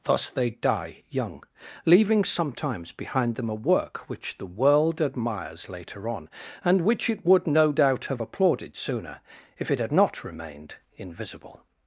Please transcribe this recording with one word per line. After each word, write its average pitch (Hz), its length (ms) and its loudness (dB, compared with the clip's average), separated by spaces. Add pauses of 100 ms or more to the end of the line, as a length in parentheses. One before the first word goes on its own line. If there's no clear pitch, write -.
Thus - 280 0
they 123 180 0
die 101 600 -2
young, 104 340 -4 (420)
leaving 202 380 6
sometimes 127 680 -4
behind 120 440 0
them 117 140 -4
a 107 60 -2
work 131 540 -2
which - 300 -10
the 98 80 -8
world 147 540 2
admires 110 680 -4
later 98 400 -8
on 87 200 -6 (360)
and 185 160 4
which 220 280 0
it 220 160 -4
would 180 200 6
no 156 260 4
doubt 139 340 2
have 120 180 -4
applauded 131 560 0
sooner 92 440 -6 (380)
if - 120 -4
it 131 80 0
had 113 140 -2
not 185 320 2
remained 78 520 -10 (200)
invisible. - 680 -12 (220)